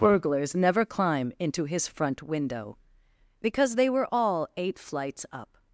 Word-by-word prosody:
Burglars 150 -8 +4
never 185 +5 +5
climb 160 - 0
into 170 -1 -2
his 170 +3 -1
front 150 -1 -3
window, 130 -9 -4 0.6
because 235 +2 +2
they 255 +2 +4
were 260 0 +1
all 210 -10 +1
eight 180 +2 -3
flights 140 -2 -7
up. - - -15
170 Hz, 145 wpm, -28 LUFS, 145-210 Hz, 0.6 s, never